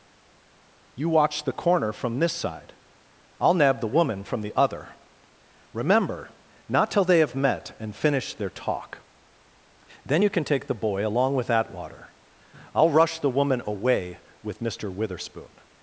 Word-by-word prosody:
"You 160 +4 -1
watch 150 -1 +3
the - - -2
corner 170 -11 +1
from 120 +3 -4
this 170 0 +2
side. - - -6 0.7
I'll 175 - +4
nab 135 -8 +3
the 110 - -1
woman 110 - +1
from 110 - -5
the 105 0 -7
other. - - +1 0.8
Remember, - - +1 0.4
not - - +3
till 200 - +3
they 180 -2 +5
have 150 -4 +2
met 135 -1 -1
and 110 -1 -8
finished 140 +1 -1
their - - -4
talk. - - -7 1.1
Then 155 +8 +3
you 205 - +4
can 170 -5 -1
take 145 -2 -1
the - - 0
boy 105 -1 -2
along 125 +5 +1
with 125 -2 -2
Atwater. 100 -8 -3 0.6
I'll 160 +2 +6
rush 165 +1 +4
the 145 -3 0
woman 135 -1 +1
away 100 -4 -1 0.2
with 105 +1 -8
Mister 110 -3 -5
Witherspoon." 95 -2 -7
130 Hz, 155 wpm, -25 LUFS, 110-155 Hz, 1.1 s, I'll